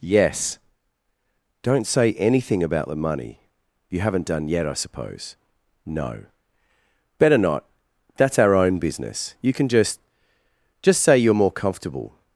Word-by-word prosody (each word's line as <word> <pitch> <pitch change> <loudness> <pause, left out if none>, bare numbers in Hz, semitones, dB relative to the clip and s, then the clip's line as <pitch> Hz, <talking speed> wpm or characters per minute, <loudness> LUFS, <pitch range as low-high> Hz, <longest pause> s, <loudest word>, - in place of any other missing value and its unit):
'Yes.' - - +1 1.1
'Don't 130 -1 +1
say 115 -5 +2
anything 115 -6 +1
about 80 - -2
the - - -8
money. 75 -2 -6 0.5
You 90 - -6
haven't 95 -3 -2
done 75 -3 -4
yet, 85 0 -2
I 70 - -5
suppose?' - - -9 0.5
'No.' 75 -6 -8 0.9
'Better - - +7
not - - 0 0.5
That's 135 0 +2
our 100 - +6
own 95 -1 +3
business. 85 -3 -6
You 130 - +1
can 135 0 -1
just 115 -5 +2 0.8
just 190 -2 +4
say - - +7
you're 115 -3 +4
more 95 -2 +3
comfortable. 95 -3 -7
95 Hz, 135 wpm, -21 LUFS, 80-120 Hz, 1.1 s, Better